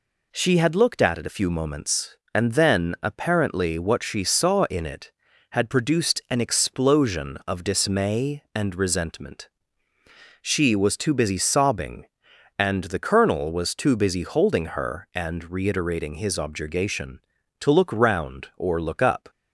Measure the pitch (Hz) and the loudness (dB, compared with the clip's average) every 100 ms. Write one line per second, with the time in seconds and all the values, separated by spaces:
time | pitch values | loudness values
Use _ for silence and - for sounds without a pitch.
0 | _ _ _ - 185 175 165 170 240 - | _ _ _ -4 2 4 4 4 2 4
1 | 95 82 78 - 92 85 80 73 - - | 0 0 -8 -2 0 0 -4 -6 -4 -6
2 | - _ _ 107 117 120 160 101 85 87 | -6 _ _ 0 2 4 4 4 0 -2
3 | 107 - 165 175 139 92 87 82 90 117 | -6 -4 0 2 2 0 -2 -2 0 -2
4 | - 107 90 - 175 196 170 90 78 71 | -2 -4 -2 0 2 2 0 -2 -6 -10
5 | - _ _ _ _ 120 113 131 117 165 | -16 _ _ _ _ -2 0 0 2 0
6 | - - _ 127 113 - - - 131 151 | 0 -4 _ -2 0 0 -2 2 4 4
7 | 127 85 69 73 - 90 90 98 101 98 | 2 -2 -6 -10 -8 -4 -2 -2 0 0
8 | 101 110 139 147 _ 110 101 87 95 90 | 0 -2 -4 -6 _ -4 -4 0 0 0
9 | 82 - 69 - - _ _ _ _ _ | -2 -8 -16 -16 -20 _ _ _ _ _
10 | _ - - _ - - 143 104 98 - | _ -20 -20 _ -4 2 4 4 2 2
11 | - 131 107 92 - 143 139 110 65 58 | -2 2 2 0 0 4 2 2 -6 -12
12 | - _ _ - _ - 101 98 87 90 | -18 _ _ -20 _ -2 0 0 -2 -6
13 | - 220 214 80 76 85 87 - 147 113 | 2 4 4 2 -2 -2 -4 0 0 2
14 | 98 87 80 151 208 110 80 - 62 78 | 2 0 -2 0 2 0 -2 -4 -6 -8
15 | - 90 82 85 82 92 95 92 85 85 | -10 -6 -6 -6 -6 -2 0 0 -2 -2
16 | 76 78 104 87 76 76 78 87 101 - | -4 -6 -4 -4 -6 -6 -6 -2 -2 -4
17 | 69 65 _ _ _ _ - 156 185 107 | -8 -14 _ _ _ _ 4 4 4 4
18 | 117 92 69 65 - _ 92 82 80 78 | 4 4 -4 -10 -18 _ -2 0 -2 2
19 | 127 76 - _ _ | 2 0 -8 _ _